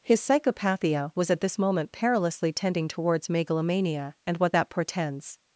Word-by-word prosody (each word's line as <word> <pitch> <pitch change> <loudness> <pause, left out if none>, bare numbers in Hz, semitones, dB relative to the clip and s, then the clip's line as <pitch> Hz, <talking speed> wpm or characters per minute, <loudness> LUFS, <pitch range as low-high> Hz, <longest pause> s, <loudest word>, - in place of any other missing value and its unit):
His 230 -2 +4
psychopathia 190 - +1
was 180 -1 -1
at 180 -3 +2
this 195 +2 -2
moment 190 -6 +1
perilously 180 -9 0
tending 175 -2 -1
towards 165 0 -1
megalomania 165 -2 -1
and 175 0 -2
what 180 -1 +2
that 170 -2 +3
portends. 165 -5 -4
175 Hz, 150 wpm, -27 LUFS, 160-190 Hz, -, His